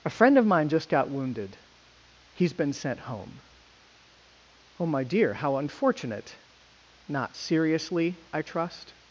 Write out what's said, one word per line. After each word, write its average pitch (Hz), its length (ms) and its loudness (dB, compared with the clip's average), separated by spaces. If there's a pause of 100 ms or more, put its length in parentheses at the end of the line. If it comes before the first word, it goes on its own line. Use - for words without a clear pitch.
'A 156 60 -4
friend 269 280 6
of 240 80 6
mine 165 240 4
just 156 200 0
got 139 200 2
wounded. 123 480 -6 (760)
He's 180 200 0
been 143 200 0
sent 131 280 -6
home.' - 400 -12 (1400)
'Oh, 175 60 0
my 143 180 0
dear, 139 300 2
how 135 240 -2
unfortunate! 147 800 -4 (720)
Not 135 300 -4
seriously, 165 880 0 (120)
I 156 80 -4
trust?' - 520 -8 (180)